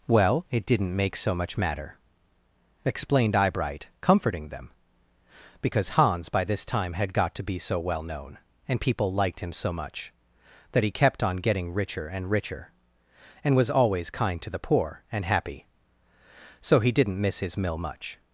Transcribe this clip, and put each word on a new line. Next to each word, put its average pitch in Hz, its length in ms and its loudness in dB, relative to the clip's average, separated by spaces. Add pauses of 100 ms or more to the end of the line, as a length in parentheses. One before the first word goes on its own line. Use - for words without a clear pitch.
"Well, 113 420 4
it 117 160 -2
didn't 98 300 2
make 98 200 0
so 98 200 0
much 87 240 -4
matter," 73 400 -4 (840)
explained 123 520 2
Eyebright, 85 540 0 (120)
comforting 85 480 2
them, - 220 -14 (920)
"because - 280 0
Hans 95 380 2
by 95 160 0
this 101 220 -2
time 90 280 -2
had 95 200 -2
got 90 220 0
to - 80 -8
be 90 160 -4
so 90 200 -2
well 85 220 -2
known, 76 380 -10 (280)
and 127 140 -2
people 107 320 0
liked 95 280 0
him 87 120 -6
so - 180 -2
much, 80 400 -10 (600)
that 120 120 2
he 107 80 0
kept - 300 2
on 92 160 -2
getting 92 340 -2
richer 90 360 -4
and 92 240 -6
richer, 98 400 -4 (720)
and 143 120 4
was 127 140 4
always 107 400 2
kind 92 320 -2
to - 80 -10
the 92 100 -6
poor, - 540 0
and 101 140 -4
happy, 90 400 -2 (960)
so 143 180 6
he 120 120 4
didn't 101 280 2
miss 101 200 0
his 95 180 -4
mill 87 180 0
much. - 420 -8 (160)